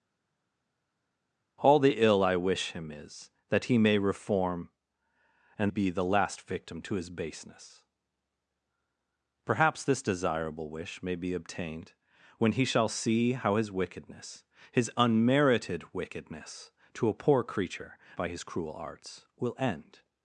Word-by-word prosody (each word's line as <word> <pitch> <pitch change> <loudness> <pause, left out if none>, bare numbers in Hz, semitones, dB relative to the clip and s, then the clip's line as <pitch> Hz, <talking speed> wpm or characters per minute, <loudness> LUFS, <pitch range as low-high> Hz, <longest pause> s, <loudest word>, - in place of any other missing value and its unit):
All 145 +2 +8
the 135 -3 +4
ill 105 -3 +6
I 95 -1 +3
wish 90 +1 -1
him 80 -3 -11
is, 75 0 -16 0.2
that - - +2
he 125 - +3
may 105 -2 +6
reform; 95 -3 -1 0.9
and 100 -1 0
be 100 -2 0
the 90 +1 -2
last 95 +2 +1
victim - - -9
to - - -6
his 85 - -5
baseness. 90 - -12 1.6
Perhaps 155 -1 +2
this 135 -2 +1
desirable 80 - -3
wish 80 +2 -10
may 90 -1 -4
be 90 +1 -5
obtained, 85 -1 -9 0.4
when 115 -1 +4
he 130 +4 +2
shall 115 -3 +2
see 115 +2 +1
how 105 -6 0
his 110 -2 -1
wickedness, 95 -1 -8 0.3
his 125 -3 +1
unmerited 120 +1 +3
wickedness! - - -11 0.2
to - - 0
a - - +1
poor - - +3
creature, - - -7 0.2
by 90 - -4
his 85 0 -9
cruel - - -7
arts, - - -13
will 120 -2 -3
end. 125 - -5
100 Hz, 135 wpm, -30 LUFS, 90-115 Hz, 1.6 s, All